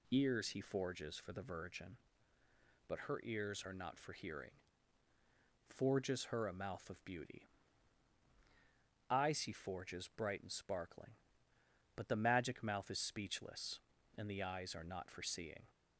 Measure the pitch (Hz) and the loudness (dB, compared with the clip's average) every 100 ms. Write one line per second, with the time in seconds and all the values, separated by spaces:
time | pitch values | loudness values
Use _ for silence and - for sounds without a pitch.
0 | - 127 135 120 - 104 - 101 90 92 | 4 4 6 4 0 -4 0 0 0 -2
1 | 76 - - 90 92 85 90 - 95 123 | -6 -6 -6 -6 -4 -6 -6 -8 -10 -14
2 | _ _ _ _ _ - - _ - 82 | _ _ _ _ _ -20 -20 _ -2 -2
3 | - 139 117 110 104 101 95 95 87 - | 0 -2 0 0 0 -2 -4 -4 -6 -8
4 | - 90 90 76 64 - _ _ _ _ | -12 -6 -4 -4 -8 -16 _ _ _ _
5 | _ _ _ _ _ _ - - 131 135 | _ _ _ _ _ _ -20 4 6 6
6 | 131 127 - 117 107 90 98 90 - 92 | 4 0 0 0 0 0 -4 -4 -8 -12
7 | - 85 - - - _ _ _ _ _ | -8 -8 -8 -12 -18 _ _ _ _ _
8 | _ _ _ - - - - _ _ _ | _ _ _ -20 -20 -20 -20 _ _ _
9 | _ 127 147 151 - - - 92 87 90 | _ 6 6 4 0 -4 -4 -4 -4 -6
10 | 92 - 107 101 90 - - 95 85 - | -6 0 2 2 -2 -8 -2 -2 -2 -10
11 | - 110 _ _ _ _ _ _ _ - | -16 -18 _ _ _ _ _ _ _ -8
12 | 107 110 113 123 123 117 107 101 - 95 | 0 4 8 8 6 -2 0 0 -2 -4
13 | - - 98 - 85 - - - _ _ | -2 -2 -4 -4 -6 -8 -6 -8 _ _
14 | _ - 104 98 92 92 92 85 82 90 | _ -6 -2 0 0 0 -4 -6 -4 -4
15 | - - - - 82 - - _ _ | -6 -6 -4 -4 -4 -8 -16 _ _